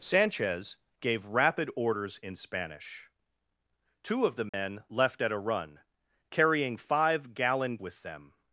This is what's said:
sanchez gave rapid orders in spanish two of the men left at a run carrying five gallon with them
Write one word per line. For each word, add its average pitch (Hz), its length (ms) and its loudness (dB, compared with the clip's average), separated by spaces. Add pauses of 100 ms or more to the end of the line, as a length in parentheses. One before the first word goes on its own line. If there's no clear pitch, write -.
sanchez 113 720 2 (220)
gave 113 280 0
rapid 139 480 4
orders 107 480 -2
in 95 120 -8
spanish - 720 -8 (920)
two 247 240 0
of 139 100 0
the 113 100 -2
men 98 440 -6
left 123 320 2
at 113 100 2
a 107 60 0
run 95 400 -2 (540)
carrying 151 440 2
five 147 600 0
gallon 127 460 0
with 92 220 -12
them 73 320 -12 (180)